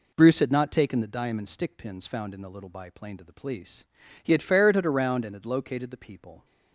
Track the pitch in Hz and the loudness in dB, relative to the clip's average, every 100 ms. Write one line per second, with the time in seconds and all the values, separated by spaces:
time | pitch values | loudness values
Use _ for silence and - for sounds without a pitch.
0 | _ - 160 - 131 143 147 - 143 127 | _ 8 8 8 2 2 2 0 0 0
1 | 107 120 120 110 101 - 123 - 110 92 | -2 -6 -4 -4 -6 -8 -10 -8 -12 -12
2 | - 120 104 95 98 98 95 95 90 - | -8 -8 -8 -10 -12 -14 -14 -16 -16 -16
3 | 104 95 87 - 139 110 87 - _ _ | -14 -14 -16 -14 -10 -10 -12 -20 _ _
4 | - - - 156 - 190 208 196 175 135 | -20 -12 0 0 4 4 6 4 2 0
5 | 131 127 113 101 107 131 131 127 123 - | 0 -2 -4 -10 -6 -6 -4 -8 -8 -14
6 | - 95 87 82 _ _ _ | -18 -20 -20 -20 _ _ _